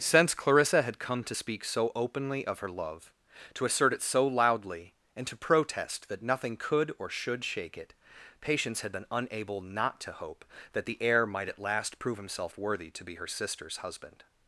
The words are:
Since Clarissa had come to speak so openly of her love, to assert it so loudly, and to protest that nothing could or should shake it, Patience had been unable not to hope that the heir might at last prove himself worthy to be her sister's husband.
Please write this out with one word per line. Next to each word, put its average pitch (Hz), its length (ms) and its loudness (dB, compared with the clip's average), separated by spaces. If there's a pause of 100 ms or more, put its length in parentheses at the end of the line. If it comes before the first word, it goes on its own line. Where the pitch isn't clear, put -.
Since 165 320 6
Clarissa 147 480 6
had 120 160 -4
come 123 280 -2
to 113 100 -6
speak 110 320 -4
so 113 280 2
openly 135 540 -2
of 98 140 -2
her 101 80 -4
love, 82 440 -8 (420)
to 131 100 0
assert 123 280 6
it - 80 -4
so 135 240 2
loudly, 113 720 2 (220)
and 123 100 -8
to - 80 -8
protest - 720 0
that 98 160 -8
nothing 123 320 0
could 151 440 0
or 92 100 -8
should 123 340 -4
shake 87 340 -6
it, 82 180 -14 (440)
Patience 139 400 0
had 101 140 -6
been 95 180 -8
unable 107 500 -4
not 104 380 -2
to 90 140 -10
hope - 320 -10 (260)
that 104 140 -2
the 113 180 -4
heir 117 240 6
might 98 220 -4
at 92 100 -10
last 104 400 -2
prove 120 180 -2
himself 95 400 -8
worthy 98 340 -4
to - 120 -14
be 87 120 -10
her 85 120 -10
sister's - 520 -6
husband. - 440 -12 (240)